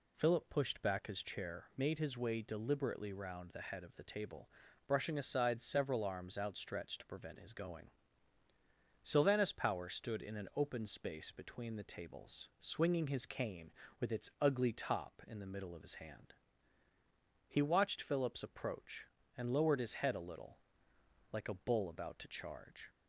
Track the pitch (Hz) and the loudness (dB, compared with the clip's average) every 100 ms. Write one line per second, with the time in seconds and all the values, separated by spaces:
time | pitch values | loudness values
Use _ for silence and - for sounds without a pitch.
0 | _ - 160 175 _ 147 135 - 104 98 | _ 4 6 6 _ 2 2 2 2 2
1 | - 95 - - 87 85 - - 139 156 | -2 -6 -4 -4 -4 -6 -10 0 0 2
2 | 151 123 120 113 107 107 117 143 135 - | -2 0 0 0 -2 -2 2 2 2 0
3 | 104 98 95 90 90 90 - 95 87 - | -4 -4 -4 -6 -8 -8 -6 -8 -8 -12
4 | - 107 107 76 - - - - - 135 | -8 -6 -4 -6 -12 -20 -20 -20 0 2
5 | - 147 - 131 120 117 - 143 135 123 | 2 0 2 4 4 2 2 2 4 2
6 | 101 90 90 104 104 95 - 101 85 - | 0 -2 -4 -2 -2 -2 -4 -4 -4 -10
7 | - 98 82 80 95 - 92 80 - _ | -8 -8 -8 -12 -12 -8 -6 -8 -12 _
8 | _ _ _ _ _ _ _ _ _ _ | _ _ _ _ _ _ _ _ _ _
9 | - 147 165 208 196 - 117 92 90 - | 4 6 8 6 4 2 2 2 -2 -4
10 | - 107 - 107 98 - 147 120 107 - | -2 -4 -4 -6 -4 0 0 0 -2 -2
11 | 98 78 - - - - 117 110 98 - | -4 -4 -8 -8 -10 -8 -6 -4 -6 -8
12 | 85 64 - - - _ - - 170 170 | -8 -10 -10 -10 -10 _ -6 2 4 4
13 | 147 135 - - 117 87 80 - - - | 2 2 0 0 -2 -4 -12 -16 -20 -4
14 | 113 110 - _ 143 127 123 110 - 107 | -2 0 -4 _ 4 6 2 2 0 -2
15 | 71 - - 110 98 98 92 85 80 - | -2 -14 -10 -8 -6 -4 -6 -8 -8 -8
16 | 80 65 - - _ _ _ _ _ _ | -10 -14 -18 -20 _ _ _ _ _ _
17 | _ _ _ _ _ 147 147 175 202 - | _ _ _ _ _ 2 4 4 4 0
18 | - 139 127 - 107 - 113 80 - - | 0 0 0 -2 -8 -4 -4 -4 -8 -14
19 | - _ _ - 120 135 160 135 117 - | -14 _ _ -6 0 4 6 4 2 2
20 | 143 104 87 80 - - _ _ _ _ | 2 2 -4 -8 -10 -16 _ _ _ _
21 | _ _ _ 110 - 98 - 117 92 80 | _ _ _ -4 -2 -4 4 4 4 -2
22 | 85 - - - 87 71 - - - _ | -6 -6 -8 -6 -6 -8 -12 -16 -16 _